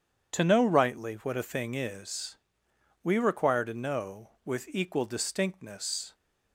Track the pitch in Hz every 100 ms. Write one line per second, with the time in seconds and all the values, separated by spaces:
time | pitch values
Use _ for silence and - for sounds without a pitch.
0 | _ _ _ - 170 220 240 151 123 -
1 | 113 110 135 123 - 135 117 131 120 98
2 | 98 - - - _ _ _ _ _ _
3 | 170 208 233 185 147 123 113 117 135 135
4 | 98 98 113 _ - 127 - 196 180 147
5 | 113 120 - - 190 - 110 101 - -
6 | - _ _ _ _